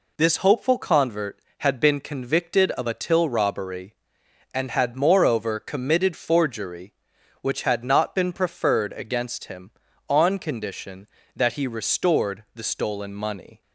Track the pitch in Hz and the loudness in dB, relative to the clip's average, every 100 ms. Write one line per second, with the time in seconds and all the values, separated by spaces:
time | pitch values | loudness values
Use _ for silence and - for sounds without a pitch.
0 | _ - 165 - 190 233 - 247 - 156 | _ 0 0 2 4 4 2 -2 2 2
1 | 131 104 101 - _ _ 147 131 147 143 | 2 -2 -8 -8 _ _ -2 4 2 2
2 | - 143 123 160 175 196 190 - 117 113 | -4 -8 -2 -2 0 0 0 0 -4 -6
3 | - 165 165 117 101 98 95 92 95 _ | 0 2 2 2 0 0 -6 -8 -10 _
4 | _ _ _ _ _ 131 131 143 123 120 | _ _ _ _ _ -6 -2 0 0 2
5 | 143 190 147 117 110 110 - 139 131 165 | 4 6 4 2 0 -4 -6 -6 0 0
6 | 185 - - 170 156 110 95 87 95 _ | 0 -4 0 2 2 -2 -8 -8 -14 _
7 | _ _ _ _ 135 135 143 120 123 143 | _ _ _ _ -4 -2 0 0 2 2
8 | 160 - 180 180 180 - 151 120 104 - | 2 -2 -2 -2 -4 0 2 2 0 -6
9 | 110 120 120 - - 92 92 _ _ _ | -4 -4 -4 -10 -10 -12 -12 _ _ _
10 | _ 143 175 196 165 120 101 - - 92 | _ 2 4 2 -4 -4 -6 -8 -12 -14
11 | 101 _ _ 113 123 - 135 113 - - | -18 _ _ -2 0 0 -4 -4 -4 0
12 | 185 151 104 98 _ 117 - - 107 104 | 2 2 0 -4 _ -12 -8 -4 -4 -4
13 | 101 101 107 101 - - _ | -8 -6 -6 -6 -12 -20 _